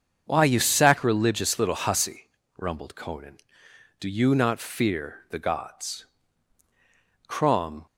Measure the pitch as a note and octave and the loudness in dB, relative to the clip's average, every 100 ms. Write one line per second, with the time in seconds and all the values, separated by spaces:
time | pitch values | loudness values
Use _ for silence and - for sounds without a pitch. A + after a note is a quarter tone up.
0 | _ _ - D3+ D#3 A#2+ - - D3 C#3 | _ _ -2 2 4 4 2 6 6 6
1 | B2 G#2+ A#2 G#2+ F#2+ - G#2 E2+ - F#2+ | 2 2 2 0 -2 0 -2 0 -2 -2
2 | - - _ _ _ - F#2 D2+ C#2+ - | -2 -8 _ _ _ -8 -8 -6 -12 -14
3 | - D2+ C#2 C#2 _ _ - - _ _ | -12 -12 -14 -20 _ _ -20 -20 _ _
4 | G2+ G2+ B2+ C3+ A#2 A2 - - A2+ E2+ | -8 0 2 4 2 -2 -10 -2 0 0
5 | C#2+ - _ E2 E2+ D#2+ - - - - | -8 -16 _ -6 -4 -4 -8 -12 -12 -12
6 | - _ _ _ _ _ _ _ _ _ | -16 _ _ _ _ _ _ _ _ _
7 | _ _ _ - D3+ G#2+ E2 D2+ - | _ _ _ -2 2 2 -2 -10 -18